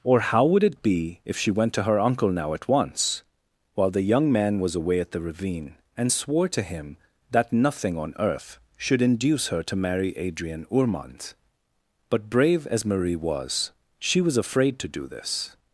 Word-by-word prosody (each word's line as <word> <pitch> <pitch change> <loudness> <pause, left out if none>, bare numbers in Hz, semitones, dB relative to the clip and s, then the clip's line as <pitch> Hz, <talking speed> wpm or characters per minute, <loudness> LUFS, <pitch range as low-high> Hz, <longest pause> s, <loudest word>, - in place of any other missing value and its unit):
Or 125 -1 +6
how 110 +3 +4
would 195 +7 +5
it 210 - +2
be 85 -4 -1
if - - -5
she - - +1
went 110 +1 +1
to 105 - 0
her 105 0 +3
uncle 120 0 +2
now 85 -4 -2
at - - -8
once, - - +1 0.5
while 95 -1 +2
the 100 - 0
young 120 +10 +3
man 105 -1 +2
was 90 -1 -1
away 90 +1 0
at 90 - -5
the 85 - -5
ravine, 85 -3 -7 0.2
and 120 +1 +1
swore 160 +8 +2
to 115 - -1
him 75 -7 -10 0.3
that 115 0 +2
nothing 120 - +1
on 80 -1 -6
earth - - -3 0.2
should 130 -2 +1
induce 125 +4 +3
her 85 - -2
to - - -5
marry 95 0 -2
Adrian 80 -2 -7
Urmand? 95 - -1 0.8
But 105 0 -1
brave 150 +7 +4
as 115 -2 -1
Marie 90 -4 0
was, 80 0 -2 0.3
she 180 - +3
was 165 -3 +1
afraid 135 0 +1
to - - -5
do 70 - -9
this. - - -5
105 Hz, 185 wpm, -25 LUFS, 85-125 Hz, 0.8 s, Or